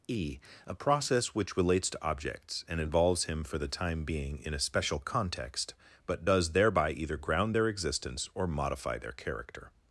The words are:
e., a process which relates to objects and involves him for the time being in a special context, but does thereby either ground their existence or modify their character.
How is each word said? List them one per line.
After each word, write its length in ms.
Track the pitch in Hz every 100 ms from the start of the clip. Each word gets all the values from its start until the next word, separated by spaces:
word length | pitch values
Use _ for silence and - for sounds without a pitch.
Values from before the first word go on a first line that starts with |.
| -
e., 320 | 117 76 65 - -
a 100 | -
process 600 | 95 143 147 139 123 120
which 220 | 110 98 -
relates 320 | 87 92 -
to 140 | -
objects 640 | 80 73 69 - - - -
and 120 | 82
involves 460 | 78 85 87 90
him 180 | - 80
for 140 | 76 80
the 100 | 71
time 360 | - 87 82
being 360 | 76 78 69 73
in 140 | 78
a 60 | 73
special 400 | - 98 - 76
context, 760 | - 123 95 - 62 - - - - -
but 200 | - 85
does 300 | 85 95 82
thereby 380 | 90 110 92 78
either 260 | 73 78 76
ground 380 | 76 80 110
their 160 | 110 110
existence 600 | 101 80 69 71 64 -
or 120 | - 92
modify 520 | 73 69 65 64 58
their 140 | 57
character. 580 | - - 58 - - - _ _